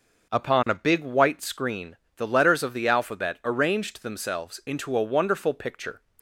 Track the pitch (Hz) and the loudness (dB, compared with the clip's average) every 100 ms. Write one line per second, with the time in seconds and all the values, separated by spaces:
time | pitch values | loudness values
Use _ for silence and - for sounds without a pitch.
0 | _ _ _ 113 - 131 120 101 151 165 | _ _ _ -4 2 2 2 0 2 0
1 | 143 127 139 - - - 127 104 87 85 | 0 4 4 2 -10 -6 -4 -4 -10 -18
2 | _ _ 113 127 160 156 135 120 117 120 | _ _ 0 4 6 4 -2 -2 2 2
3 | - 104 90 - 120 120 151 208 208 - | 0 -4 -4 -4 -4 0 0 0 -6 -10
4 | 120 101 - 90 85 - - 143 - 123 | -10 -8 -4 -6 -6 -12 -8 -8 -2 -2
5 | 110 139 196 190 160 - 123 - - - | 0 0 0 0 -2 -4 -8 -8 -14 -14
6 | _ _ | _ _